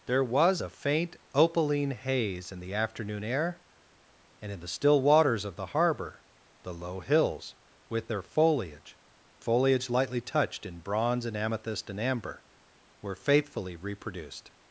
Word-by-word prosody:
There 130 +2 +3
was 160 +9 +3
a - - -5
faint, 160 +4 -1 0.2
opaline 145 -2 +3
haze 115 -9 -2
in 90 - -10
the 90 +2 -9
afternoon 105 -1 -3
air, 165 +9 -2 0.8
and 105 - -9
in 100 -4 -9
the 90 - -10
still 145 - +4
waters 145 -6 +5
of 100 -4 -8
the - - -6
harbor - - 0 0.4
the 90 - -8
low 90 +2 -8
hills, 85 - +1 0.3
with 115 0 -4
their 110 -4 -3
foliage 135 - 0 0.4
foliage 130 +2 +3
lightly 125 0 +1
touched 120 - -1
in 85 -1 -12
bronze 115 +6 0
and 115 -2 -5
amethyst 110 0 -3
and 100 0 -7
amber, 120 0 -3 0.6
were 100 -2 -6
faithfully 140 -9 +1
reproduced. 95 -3 -9
115 Hz, 145 wpm, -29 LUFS, 100-140 Hz, 0.8 s, waters